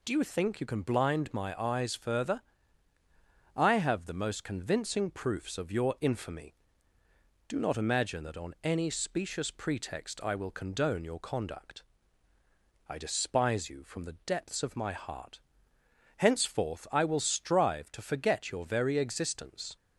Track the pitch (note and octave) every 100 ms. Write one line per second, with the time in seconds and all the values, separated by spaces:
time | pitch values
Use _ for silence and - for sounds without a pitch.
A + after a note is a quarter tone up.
0 | - C#4+ - - G3+ G#3 B2 A2+ F2+ A#2+
1 | C3+ D#3 C#3 G#2+ G2 F2+ A#2 B2 B2 -
2 | - A#2+ C3 A3+ _ _ _ _ _ _
3 | _ _ _ _ _ - F3 A3+ D3+ G#2
4 | E2+ E2+ G#2+ G2+ - F#2+ F2+ A3+ A3 G#3
5 | G3 - C3 F#2+ - - F2 A2 B2+ -
6 | C#3+ A#2 - D#2+ D2 _ _ _ _ _
7 | _ _ _ _ _ - A3 A#2 A2 B2
8 | A#2 E2+ D#2 E2+ E2+ - D#3 E3 E3 -
9 | - E3+ F#3+ - D3+ - - C#3 - E2
10 | - - G#2+ G2+ F#2+ - F#2+ F#2+ D3+ F#2+
11 | E2 E2 - B2+ G2 - - - _ _
12 | _ _ _ _ _ _ _ _ - D#2
13 | D#2 - - B2+ B2 A2 - C#2 C2+ F#2+
14 | F2+ E2 - F3+ - - C3 A#2+ G#2+ F2
15 | - C2+ - - _ _ _ _ _ _
16 | _ - G#3 B3+ - - D#2+ D#2+ - C#3+
17 | D#3+ D#3 - - - F3+ C#3 D2+ D2 -
18 | - C#3+ G#3+ E3 - F#2 E2 A2+ B2+ C#3+
19 | C3 - E3 - - - - - _